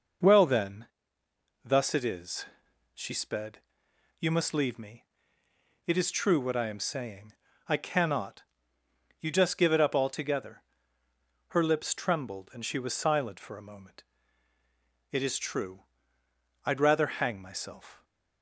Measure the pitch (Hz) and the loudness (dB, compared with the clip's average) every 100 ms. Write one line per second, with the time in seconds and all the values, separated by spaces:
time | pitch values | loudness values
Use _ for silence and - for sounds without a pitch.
0 | _ _ 180 208 160 123 98 101 113 _ | _ _ 8 8 8 4 2 -6 -18 _
1 | _ _ _ _ _ _ 117 135 - 147 | _ _ _ _ _ _ 2 2 2 -2
2 | 120 90 87 - - _ _ _ _ - | -2 -4 -10 -12 -12 _ _ _ _ -14
3 | - - - 107 107 - _ _ _ _ | -8 -8 -6 -6 -8 -14 _ _ _ _
4 | _ _ 160 165 160 151 131 117 104 117 | _ _ 0 0 0 0 -2 -4 -14 -16
5 | _ _ _ _ _ _ _ _ - 170 | _ _ _ _ _ _ _ _ -2 0
6 | 175 - 208 160 127 123 113 104 - 135 | 0 -2 2 2 2 -2 -2 -4 -6 -6
7 | 123 98 110 _ _ _ - 147 - 185 | -8 -12 -20 _ _ _ -2 -2 0 0
8 | 170 135 98 - _ _ _ _ _ _ | 2 0 -4 -12 _ _ _ _ _ _
9 | _ _ 160 175 180 - 170 156 147 143 | _ _ -2 2 2 4 4 4 4 2
10 | 135 - 143 139 107 107 _ _ _ _ | 0 -2 -4 -4 -6 -20 _ _ _ _
11 | _ _ _ _ _ 175 160 156 - - | _ _ _ _ _ 0 2 0 -2 -4
12 | - 165 120 98 95 120 110 139 127 - | -2 -2 -2 -10 -12 -12 -6 -6 -6 -2
13 | 160 151 120 92 - 104 101 101 95 - | 2 2 0 -10 -14 -14 -14 -18 -20 -20
14 | _ _ _ _ _ _ _ _ _ _ | _ _ _ _ _ _ _ _ _ _
15 | _ 139 131 - - 139 95 95 _ _ | _ -4 -2 -4 -6 -6 -6 -12 _ _
16 | _ _ _ _ _ _ - 135 147 151 | _ _ _ _ _ _ -4 2 4 4
17 | 151 - 131 101 92 95 - 95 - - | 0 0 -4 -4 -12 -12 -12 -14 -20 -20
18 | _ _ _ _ | _ _ _ _